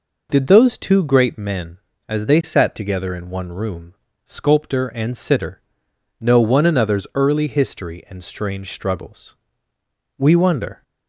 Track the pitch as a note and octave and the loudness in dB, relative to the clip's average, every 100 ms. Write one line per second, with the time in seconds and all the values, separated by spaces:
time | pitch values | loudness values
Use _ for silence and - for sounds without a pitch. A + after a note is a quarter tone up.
0 | _ _ _ C#3 C3+ G3+ B3+ - - G3 | _ _ _ -2 6 6 6 0 0 0
1 | D3+ C3 B2+ G2 G2+ F#2+ E2+ E2+ _ _ | 4 2 2 -2 -6 -6 -8 -14 _ _
2 | - A2 G#2+ D#3 - D3+ A#2 - G2+ F#2+ | -8 -6 2 0 2 0 0 -2 -4 -4
3 | F#2 F2+ F2+ F#2 F2+ F2 A2 E2+ E2+ _ | -4 -6 -8 -8 -8 -8 -8 -8 -14 _
4 | _ _ _ - D3 D3 - C3 B2+ A#2+ | _ _ _ -4 2 2 2 -4 -4 -6
5 | A2+ A#2+ - C3+ E2 - _ _ _ _ | -6 -6 -2 -2 -2 -12 _ _ _ _
6 | _ _ A2+ A#2+ A2 C3+ E3 D3 G#2 G2+ | _ _ 2 4 4 4 4 2 0 -2
7 | - C#3 C#3 D3+ D3+ C#3+ C3 - F2 F2 | -2 -2 0 0 -2 -2 -2 -4 -12 -12
8 | - F#2+ - - G#2 G2 F#2 - G2 F#2 | -14 -16 -16 -8 -6 -6 -10 -6 -4 -4
9 | - - - _ _ _ _ _ _ _ | -8 -18 -20 _ _ _ _ _ _ _
10 | _ _ C#3 E3+ F#3 C#3+ F#2 - _ _ | _ _ 4 4 4 0 -6 -12 _ _